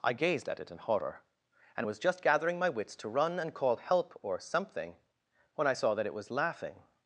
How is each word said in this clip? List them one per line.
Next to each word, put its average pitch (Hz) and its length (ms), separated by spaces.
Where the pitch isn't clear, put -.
I 123 100
gazed 143 360
at - 100
it - 120
in 85 60
horror, 95 440
and 117 120
was 104 140
just 180 220
gathering 160 380
my 180 100
wits 113 280
to 113 120
run 160 300
and 160 140
call 123 240
help - 440
or 95 180
something, 85 560
when 147 120
I 131 60
saw 117 240
that 104 120
it 82 60
was 101 180
laughing. 135 440